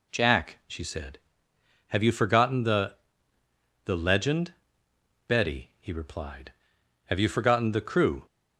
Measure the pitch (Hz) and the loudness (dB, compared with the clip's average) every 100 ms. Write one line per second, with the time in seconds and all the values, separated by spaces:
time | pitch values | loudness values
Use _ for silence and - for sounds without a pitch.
0 | _ - 120 110 - - _ - - - | _ 0 4 4 0 -18 _ -12 -10 -10
1 | 67 - _ _ _ _ _ _ _ 107 | -12 -16 _ _ _ _ _ _ _ 0
2 | 113 113 104 113 123 131 113 104 98 - | 2 2 4 4 4 0 0 0 -2 -10
3 | _ _ _ _ _ _ _ _ - 87 | _ _ _ _ _ _ _ _ -6 -2
4 | 85 98 113 160 170 _ _ _ _ _ | 2 0 0 -2 -4 _ _ _ _ _
5 | _ _ - 120 92 67 - _ - 82 | _ _ -2 0 0 -4 -14 _ -10 -10
6 | 78 - 71 - 69 _ _ _ _ _ | -10 -10 -10 -14 -20 _ _ _ _ _
7 | _ 92 101 - 120 120 113 107 - 180 | _ 0 0 2 2 2 2 -2 -2 0
8 | 135 67 - _ _ | 0 -2 -12 _ _